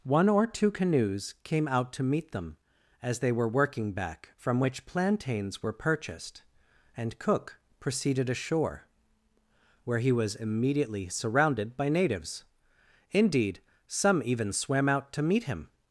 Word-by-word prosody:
One 155 +9 +5
or 210 +2 +5
two 210 -2 +2
canoes 135 - +1
came 155 -2 0
out 125 -2 0
to 135 - -4
meet 155 +4 -1
them 85 -5 -8 0.5
as 120 -2 -3
they 125 -3 +2
were 120 0 +1
working 125 -3 +1
back, 95 - -7
from 125 0 0
which 130 0 -1
plantains 130 - -1
were 110 - -3
purchased, 155 - -3 0.5
and 115 -1 -6
Cook - - -1 0.2
proceeded 135 -1 0
ashore, 150 +5 -2 1.0
where 120 -1 0
he 130 +2 +3
was 110 -4 +1
immediately 110 -3 -1
surrounded 120 +1 +2
by 140 0 0
natives; 145 - 0 0.7
indeed, 135 - +3 0.3
some 200 -6 +4
even 115 -4 -1
swam 135 +5 +2
out 140 0 +1
to 150 - -2
meet 205 +9 +3
him. - - -7
130 Hz, 145 wpm, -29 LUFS, 115-155 Hz, 1.0 s, One